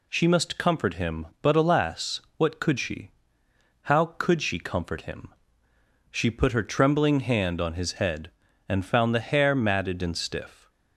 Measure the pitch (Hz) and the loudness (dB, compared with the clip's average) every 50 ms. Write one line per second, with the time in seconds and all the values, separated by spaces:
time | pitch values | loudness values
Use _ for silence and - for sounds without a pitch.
0 | _ _ - - 170 170 175 170 - - - - - 175 170 147 - 101 85 92 | _ _ -2 2 4 4 4 4 0 -2 -8 0 0 0 0 2 -2 -2 -2 -2
1 | 90 82 80 80 80 - _ _ - 143 151 160 156 170 170 139 90 80 - - | -4 -4 -4 -6 -10 -12 _ _ 2 4 4 4 4 4 2 2 2 -2 -4 -8
2 | - - - - _ _ _ _ 160 156 - _ - - 139 120 - - - - | -8 -8 -8 -10 _ _ _ _ 0 0 0 _ -2 -2 -2 -2 -4 -6 -8 -10
3 | - - _ _ _ _ _ _ _ _ _ _ _ _ _ _ _ - 143 156 | -12 -18 _ _ _ _ _ _ _ _ _ _ _ _ _ _ _ 2 4 4
4 | 170 - - _ - - 175 156 - - - 87 - - - 90 85 - 82 80 | 4 0 -4 _ 0 0 0 0 0 -4 -6 -6 -6 -4 -4 -4 -4 -4 -8 -8
5 | - - - 69 - - _ _ _ _ _ _ _ _ _ _ _ _ _ _ | -8 -12 -12 -12 -14 -18 _ _ _ _ _ _ _ _ _ _ _ _ _ _
6 | _ _ - - - 120 - - 143 131 113 117 92 - - - 135 139 147 147 | _ _ -6 -2 -2 -2 0 0 -2 0 0 -2 -2 -2 2 2 4 4 4 4
7 | 151 147 147 139 117 117 123 107 95 90 87 85 85 82 82 87 90 85 - - | 2 2 2 2 0 0 0 0 0 0 -2 -2 -4 -4 -2 -4 -6 -6 -4 -2
8 | 104 90 78 78 80 82 _ _ _ _ _ _ _ - 98 98 92 - - 120 | -2 -2 -2 -6 -10 -16 _ _ _ _ _ _ _ -2 -2 -2 -2 0 2 2
9 | 117 117 117 117 113 - - 147 143 143 139 135 110 104 98 98 92 95 90 90 | 2 2 0 -2 -2 0 0 2 2 2 2 2 0 2 0 0 -2 -2 -4 -4
10 | 90 85 80 - - - - 73 71 - - _ _ _ _ _ _ _ _ | -4 -4 -4 -4 -6 -6 -6 -8 -10 -10 -20 _ _ _ _ _ _ _ _